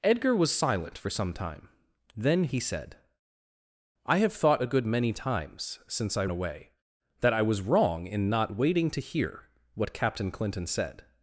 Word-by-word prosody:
Edgar 240 +5 +4
was 165 -8 +4
silent 90 - 0
for 100 - -6
some 100 -5 -2
time, 85 - -9 0.5
then 155 +11 +3
he 130 -4 -2
said, - - -4 1.1
"I - - +3
have 215 +1 +3
thought 155 -9 +4
a - - +2
good 130 0 +1
many 115 +1 +1
times 105 - -4
since 105 -4 -2
I 95 - +1
away 90 0 -5 0.5
that 120 -1 +5
I 110 - +2
was 110 -2 +2
wrong 85 -2 +3
in 100 +1 -1
not 110 -1 +1
waiting 160 +5 +3
to 140 - -3
hear - - -4 0.2
what - - -3
Captain 95 -2 -2
Clinton 100 -4 -4
said. - - -3
115 Hz, 170 wpm, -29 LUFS, 100-150 Hz, 1.1 s, that